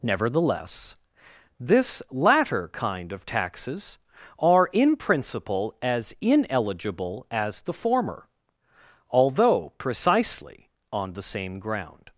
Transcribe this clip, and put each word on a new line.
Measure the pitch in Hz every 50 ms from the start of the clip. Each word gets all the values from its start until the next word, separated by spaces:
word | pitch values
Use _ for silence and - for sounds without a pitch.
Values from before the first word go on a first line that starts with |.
Nevertheless, | - 113 98 87 107 120 127 160 170 143 92 80 82 - - - - - - _ _ _ _ _ _ - - - _ _ _ _
this | 123 123 196 254 254 - - - - _
latter | 135 131 151 202 262 311 277 - - 98 85 80
kind | - - 117 107 95 92 87 85
of | 98 95 _
taxes | - - 113 92 90 - - - 127 143 202 - - - _ _ _ _ - - - - -
are | - 170 180 185 180 -
in | - 208 269 302 311
principle | 302 - - 190 139 120 - - 110 _ - 101 95 104 110 - _
as | - 123 123 120 110 - - -
ineligible | - 220 277 302 233 - 131 127 110 101 98 85 - 107 90 92 92 87 95 120 - _
as | 117 110 107 107 104 - _
the | - -
former, | - - 226 247 254 208 113 85 - - _ _ _ _ _ _ _ _ _ _ _ _ _ _ _ _ _
although | - 127 131 135 131 160 226 247 180 98 80 - _
precisely | _ - 135 113 - - 180 180 220 240 - - - - 69 - - _ _ _ _ _ _ -
on | 104 95 92 87
the | 98
same | 98 - - 104 95 92 92 98
ground. | 98 110 110 101 87 76 67 _ _ - _